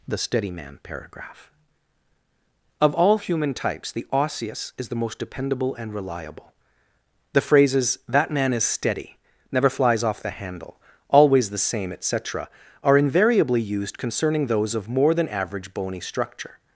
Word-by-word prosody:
The - - -3
Steady 110 -5 -2
Man 75 -6 -12
paragraph - - -14 1.3
Of 150 -1 +4
all 200 +6 +5
human 160 -8 -2
types - - -5
the - - -7
Osseous 135 -5 -3
is 125 -3 -7
the 120 - -6
most 115 -1 -4
dependable 135 0 -4
and 115 -3 -9
reliable. 85 -6 -10 0.8
The - - +5
phrases, 135 -3 +4
"that 140 +6 +2
man 135 -3 +1
is 120 -3 +2
steady," - - -2 0.3
"never 130 +1 +4
flies 125 -4 +1
off 110 -2 -2
the 105 - -4
handle," 90 -3 -12 0.3
"always 135 -6 +6
the 100 0 0
same," 100 -4 0
et - - -15
cetera, - - -3 0.3
are 140 0 +6
invariably 145 - +3
used 100 -2 -5
concerning 150 +4 0
those 110 -1 0
of 110 -1 -5
more 135 +6 +3
than 165 -1 -1
average 95 -1 -6
bony 95 -1 -6
structure. - - -7
120 Hz, 155 wpm, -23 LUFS, 100-140 Hz, 1.3 s, always